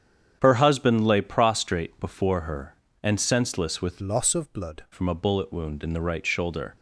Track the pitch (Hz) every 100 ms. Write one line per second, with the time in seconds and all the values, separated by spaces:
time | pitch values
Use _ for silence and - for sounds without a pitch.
0 | _ _ _ _ 135 117 147 135 123 113
1 | 110 101 - - 113 110 - 87 80 _
2 | 95 - 95 92 80 73 69 _ _ _
3 | 104 104 - 123 123 - 82 - 92 -
4 | 98 113 - - 151 107 82 78 - -
5 | 90 85 101 98 - 87 78 73 78 82
6 | 85 82 - - 87 78 55 -